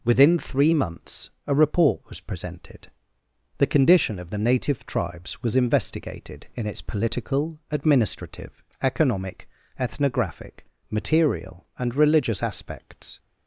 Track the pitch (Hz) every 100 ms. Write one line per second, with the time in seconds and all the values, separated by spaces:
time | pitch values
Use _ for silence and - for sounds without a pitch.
0 | 117 113 147 170 - 131 151 160 92 80
1 | - - - _ - 139 151 - 156 87
2 | - - - 90 87 85 - - - _
3 | _ _ _ _ _ _ 139 143 135 180
4 | - 95 87 101 113 127 - 139 - 117
5 | 85 85 - - 120 113 123 135 - 101
6 | - 87 - 71 - - 107 - - 104
7 | 113 - - 135 160 156 _ 151 156 139
8 | 107 - 82 - 80 _ _ _ 135 -
9 | 143 98 95 - - _ _ - 127 -
10 | 139 127 92 - - - - _ _ 107
11 | - 160 156 85 80 - _ - 123 131
12 | 151 156 123 107 113 - - 73 _ -
13 | - - _ _